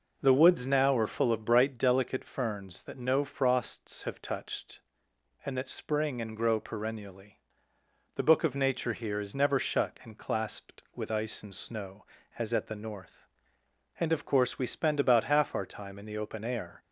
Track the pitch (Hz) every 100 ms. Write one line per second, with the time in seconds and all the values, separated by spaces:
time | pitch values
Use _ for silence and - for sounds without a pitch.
0 | _ _ 135 131 170 156 127 135 139 131
1 | 110 - 127 113 110 120 139 127 127 127
2 | 127 135 - - 117 101 95 - - 135
3 | 123 139 143 - 127 127 120 - - -
4 | - - - 101 - - - - _ _
5 | _ _ _ _ - 127 131 - - 147
6 | 151 123 113 107 113 113 - 110 110 110
7 | 101 92 104 _ _ _ _ _ _ _
8 | _ - 131 151 151 135 135 127 123 -
9 | 110 104 101 135 139 135 - 135 101 -
10 | 120 107 - 110 110 - - - _ -
11 | 110 110 110 - 104 92 - 113 95 101
12 | - - _ - 110 113 - 104 110 104
13 | 95 - _ _ _ _ _ _ _ -
14 | 160 156 - 135 127 - 127 - 160 147
15 | 131 120 107 147 151 107 95 - 98 98
16 | 107 107 107 107 113 120 87 90 _